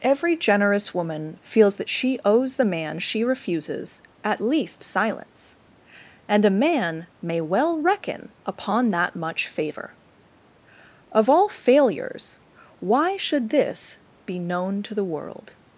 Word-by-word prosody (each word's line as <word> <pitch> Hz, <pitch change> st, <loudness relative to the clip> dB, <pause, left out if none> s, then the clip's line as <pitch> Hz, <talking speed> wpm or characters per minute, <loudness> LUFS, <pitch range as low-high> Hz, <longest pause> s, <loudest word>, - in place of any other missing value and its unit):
Every 305 Hz, +6 st, +2 dB
generous 205 Hz, -8 st, +3 dB
woman 160 Hz, -3 st, -6 dB
feels 205 Hz, -3 st, +5 dB
that -, -, -7 dB
she 255 Hz, -1 st, +1 dB
owes 245 Hz, +6 st, +4 dB
the 265 Hz, -2 st, +2 dB
man 165 Hz, -7 st, -2 dB
she 220 Hz, +5 st, -1 dB
refuses 185 Hz, -, -3 dB, 0.2 s
at 210 Hz, -, -1 dB
least 255 Hz, +10 st, -1 dB
silence; -, -, -3 dB, 0.7 s
and 210 Hz, 0 st, +4 dB
a 210 Hz, -, +6 dB
man 195 Hz, -, +1 dB
may 165 Hz, -1 st, -3 dB
well 280 Hz, -, 0 dB
reckon 385 Hz, +5 st, -1 dB
upon 225 Hz, +2 st, 0 dB
that 175 Hz, -1 st, 0 dB
much 165 Hz, -1 st, -2 dB
favor. 150 Hz, 0 st, -7 dB, 1.2 s
Of 220 Hz, +2 st, +3 dB
all 365 Hz, +9 st, +6 dB
failures, 295 Hz, -, +2 dB, 0.4 s
why 300 Hz, -, +2 dB
should 290 Hz, -, 0 dB
this 280 Hz, +1 st, -1 dB, 0.3 s
be 185 Hz, -3 st, -7 dB
known 180 Hz, +3 st, -3 dB
to 215 Hz, +1 st, -9 dB
the 205 Hz, -, 0 dB
world? 165 Hz, -6 st, -9 dB
210 Hz, 135 wpm, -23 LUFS, 180-270 Hz, 1.2 s, a